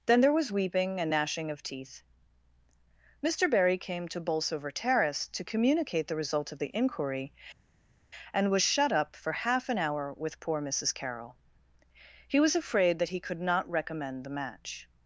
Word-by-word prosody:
Then 240 Hz, +1 st, +7 dB
there 280 Hz, +2 st, +7 dB
was 310 Hz, -7 st, +1 dB
weeping 190 Hz, -1 st, 0 dB
and 160 Hz, -2 st, 0 dB
gnashing 155 Hz, +1 st, 0 dB
of 145 Hz, -, -7 dB
teeth. 130 Hz, -1 st, -10 dB, 1.2 s
Mister 330 Hz, +4 st, +2 dB
Barry 180 Hz, -1 st, +5 dB
came 175 Hz, -2 st, -6 dB
to 175 Hz, +1 st, -6 dB
Bolsover 155 Hz, -3 st, -2 dB
Terrace 155 Hz, -, +1 dB
to -, -, -4 dB
communicate 225 Hz, -, +1 dB
the 165 Hz, -, -3 dB
result 150 Hz, -1 st, -2 dB
of 150 Hz, -, -12 dB
the 145 Hz, -, -4 dB
inquiry, 140 Hz, -, -2 dB, 1.0 s
and 200 Hz, 0 st, +2 dB
was 195 Hz, -1 st, +4 dB
shut 285 Hz, +7 st, +4 dB
up 150 Hz, 0 st, +1 dB
for 160 Hz, -, -4 dB
half 250 Hz, +8 st, 0 dB
an 250 Hz, -, 0 dB
hour 150 Hz, -4 st, -2 dB
with 155 Hz, 0 st, -7 dB
poor 155 Hz, -2 st, -2 dB
Missus 140 Hz, 0 st, +1 dB
Carroll. 125 Hz, -2 st, -8 dB, 0.9 s
He 280 Hz, 0 st, +4 dB
was 315 Hz, +2 st, +5 dB
afraid 185 Hz, -, +2 dB
that 175 Hz, -, +1 dB
he 185 Hz, -1 st, -4 dB
could 180 Hz, -3 st, -7 dB
not 180 Hz, +1 st, +1 dB
recommend 150 Hz, -5 st, -4 dB
the 140 Hz, -, -10 dB
match. 135 Hz, -5 st, -8 dB
165 Hz, 170 wpm, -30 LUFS, 150-200 Hz, 1.2 s, Then